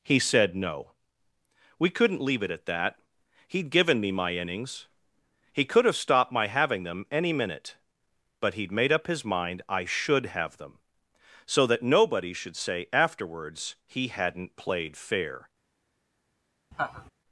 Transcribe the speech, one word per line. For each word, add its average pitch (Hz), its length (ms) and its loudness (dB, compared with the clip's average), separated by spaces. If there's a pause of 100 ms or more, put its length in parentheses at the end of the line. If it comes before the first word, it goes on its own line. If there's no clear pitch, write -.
He 135 160 4
said, 104 360 4
No. 87 360 -4 (840)
We 175 120 2
couldn't 196 320 2
leave 131 220 0
it 87 80 -2
at 82 140 -8
that. 87 320 -2 (500)
He'd 180 220 -4
given 165 300 4
me 101 120 0
my 90 240 0
innings. 87 520 -8 (680)
He 139 120 0
could 240 200 4
have 202 100 4
stopped 131 360 4
my 113 160 0
having 120 360 0
them 87 280 -6
any 165 220 0
minute, 104 420 -4 (640)
but 101 140 0
he'd 98 180 -6
made 120 200 2
up 156 160 0
his 156 180 -6
mind 90 420 -2
I 95 180 -4
should 131 420 0
have 85 300 -6
them. 73 200 -16 (680)
So 135 220 2
that 117 160 2
nobody 123 500 2
should 85 220 -12
say 90 380 -4
afterwards 82 840 -2 (100)
he 131 220 -6
hadn't 90 480 -4
played 85 400 -4
fair. 80 540 -4 (1800)